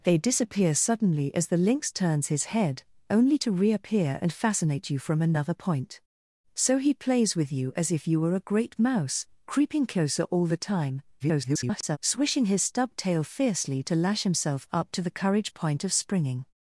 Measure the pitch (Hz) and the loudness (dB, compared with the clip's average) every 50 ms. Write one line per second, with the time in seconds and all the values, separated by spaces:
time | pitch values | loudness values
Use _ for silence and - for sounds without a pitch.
0 | _ 180 175 160 - 240 254 - 254 - - 196 190 165 147 - - - 226 220 | _ 4 2 4 2 0 0 0 -2 -2 2 2 2 2 4 2 2 0 2 2
1 | 220 185 160 147 139 - - 175 160 - 180 170 180 208 254 294 - - - - | 2 2 2 2 0 0 0 -2 0 0 2 2 4 2 2 0 -2 -6 -4 0
2 | 190 170 156 147 143 - 156 143 - - - 226 208 151 135 - _ _ - - | 0 2 2 0 0 0 -2 -2 -2 -2 0 0 0 0 -2 -4 _ _ -20 -20
3 | _ _ 202 220 247 269 302 285 - 247 190 175 196 214 220 196 - - 220 214 | _ _ 2 4 4 4 4 2 2 0 0 2 2 2 2 0 -2 0 0 2
4 | 170 139 139 - - 175 - - - 220 202 - 170 151 143 135 - - 147 135 | 2 2 0 0 -2 -2 -2 0 -2 0 0 2 0 0 0 -2 -2 -4 -4 -4
5 | - - 160 156 165 165 160 151 143 170 170 - - 196 165 135 127 - - - | -2 -2 0 2 2 2 2 0 0 -2 -6 -4 -2 -2 -2 -2 -4 -6 -14 -20
6 | _ _ _ _ _ _ _ _ _ _ _ - - - 262 269 269 294 269 _ | _ _ _ _ _ _ _ _ _ _ _ -2 0 2 2 2 2 0 0 _
7 | - 254 254 247 226 190 - 170 151 135 147 131 131 131 - 175 165 - 175 147 | 0 0 2 4 2 2 2 0 -2 0 0 -2 -2 -2 -2 -2 -2 0 -2 -2
8 | - 170 160 156 160 170 180 190 - - 202 214 240 - - - 220 262 269 202 | 0 0 0 2 2 0 0 -2 -2 0 0 0 0 -2 0 0 2 2 2 0
9 | 147 135 - - - - - _ _ - - 269 294 - - 302 269 - - 185 | 0 -2 -4 -6 -6 -10 -18 _ _ -4 0 0 0 2 2 0 0 0 0 0
10 | 156 143 - - 165 - - 175 175 165 170 - - - 208 175 147 135 131 139 | 0 0 0 -2 -2 0 0 0 2 0 0 -4 -2 -4 -2 -2 -2 -2 -4 -6
11 | - - - _ 135 151 165 143 123 127 147 - - 123 214 - - - 151 - | -10 -14 -14 _ -2 0 0 0 0 0 -2 -2 0 -4 -4 -4 -4 -6 -6 -4
12 | - - - 247 285 285 - 294 240 190 202 185 - - _ 247 254 240 _ - | -2 -4 -2 0 -2 0 0 0 2 2 2 0 -2 -2 _ -2 -4 -4 _ -6
13 | - 190 175 160 151 - - - 269 247 185 - - - 135 135 135 - 180 165 | -4 -2 0 0 -2 -4 -4 -2 -2 0 0 -2 -4 -4 -4 -4 -2 -2 0 0
14 | 170 190 214 - - 202 165 - - 156 139 135 - _ - 170 165 _ - - | 0 0 -2 -2 0 0 -2 0 -2 -2 -4 -4 -6 _ -4 -4 -4 _ -6 -6
15 | 170 175 _ - 190 196 196 214 208 - _ - - 156 147 147 - 190 - - | -6 -6 _ -2 -2 0 0 0 -2 -4 _ -4 -4 -2 -2 -2 -4 -2 -4 -4
16 | - - 202 185 151 131 127 127 135 _ _ _ _ _ | -2 -2 -2 -2 0 -2 -4 -6 -8 _ _ _ _ _